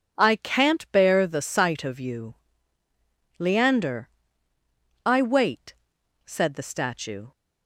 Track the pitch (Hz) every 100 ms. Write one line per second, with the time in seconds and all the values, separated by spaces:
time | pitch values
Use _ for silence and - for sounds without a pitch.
0 | _ - 214 220 - - 285 320 - 196
1 | 190 190 185 156 - - 180 156 135 131
2 | 127 117 113 - _ _ _ _ _ _
3 | _ _ _ _ 175 202 262 254 156 120
4 | - _ _ _ _ _ _ _ _ _
5 | 220 254 240 269 214 113 - _ _ _
6 | _ _ - - 165 143 - - 127 120
7 | - 101 117 _ _ _